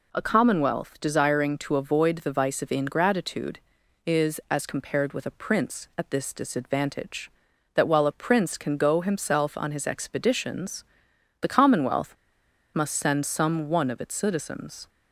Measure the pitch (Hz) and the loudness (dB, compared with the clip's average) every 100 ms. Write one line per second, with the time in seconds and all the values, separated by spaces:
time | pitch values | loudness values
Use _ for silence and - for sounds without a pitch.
0 | _ - - 220 240 180 139 117 - - | _ -8 2 4 4 4 2 0 -6 -6
1 | 156 151 143 147 143 147 - 143 139 151 | 0 2 4 2 0 -2 -2 -2 2 2
2 | 165 165 151 139 135 - 139 135 139 160 | 2 0 -2 0 0 -2 -4 -2 0 2
3 | 185 185 - - - - _ _ _ _ | 2 2 -4 -8 -8 -10 _ _ _ _
4 | - 160 156 156 _ 143 - 143 - 147 | -2 2 2 -2 _ -4 -2 -8 -2 -2
5 | 139 147 135 _ - 214 131 - - - | -2 -4 -10 _ -2 0 0 -8 -10 -8
6 | - 135 - - 120 - 127 139 143 - | -4 -4 -4 -8 -6 -6 -4 -2 -2 -4
7 | - - - _ _ _ _ - - 156 | -10 -12 -14 _ _ _ _ 0 4 4
8 | 147 - - 240 175 - - 147 147 165 | 2 -2 2 2 2 -4 -4 0 2 2
9 | 180 202 - 147 147 - 147 147 - - | 0 -4 0 0 0 -2 -6 -4 -6 -6
10 | - 135 214 254 131 - 190 - _ _ | -6 0 0 0 -4 -6 -8 -12 _ _
11 | _ _ _ _ 165 - 277 202 127 - | _ _ _ _ 2 6 6 6 2 -2
12 | - _ _ _ _ _ _ 165 151 - | -4 _ _ _ _ _ _ -2 -2 0
13 | 151 143 143 - 160 165 147 170 135 117 | 0 0 -2 0 0 0 0 0 0 -4
14 | - - 208 165 - - - - - _ | -8 -4 -2 -4 -6 -12 -12 -16 -20 _
15 | _ | _